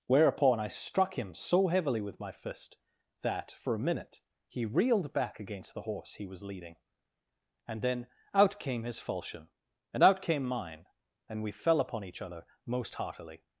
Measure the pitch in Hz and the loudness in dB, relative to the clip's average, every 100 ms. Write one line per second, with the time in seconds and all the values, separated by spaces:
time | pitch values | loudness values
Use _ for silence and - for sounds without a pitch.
0 | - 131 156 - 139 113 107 - - - | 4 6 6 6 4 4 0 -4 -2 0
1 | 185 - 98 85 - 180 190 180 151 113 | 0 0 -6 -8 2 2 4 2 2 0
2 | 101 - 101 - 107 - - - _ _ | -2 -6 -10 -8 -8 -8 -12 -16 _ _
3 | _ _ 120 92 - - 135 110 143 139 | _ _ -2 -2 -6 -8 -2 0 0 -2
4 | - - _ _ _ 127 113 127 247 220 | -6 -18 _ _ _ -4 0 2 4 2
5 | 139 143 117 - 104 101 92 - 107 98 | 0 -2 -4 -6 -8 -8 -8 -8 -6 -6
6 | - - 98 92 98 98 85 85 _ _ | -6 -8 -8 -8 -8 -8 -10 -16 _ _
7 | _ _ _ _ _ _ - 113 127 123 | _ _ _ _ _ _ -8 -2 0 -2
8 | 120 _ _ 196 202 - 139 123 117 113 | -6 _ _ 6 6 4 -4 -4 -4 -6
9 | - 92 - 82 80 _ _ _ _ - | -4 -4 -6 -12 -14 _ _ _ _ 6
10 | 175 185 - 151 131 123 85 80 - _ | 6 6 0 0 0 -4 -4 -10 -16 _
11 | _ _ _ 110 107 - 165 160 - 113 | _ _ _ -4 -4 -2 2 2 2 -4
12 | 95 - 95 85 - _ - 123 117 - | -6 -8 -8 -10 -14 _ -4 -4 -2 -6
13 | 95 - 82 80 _ _ | -6 -8 -12 -14 _ _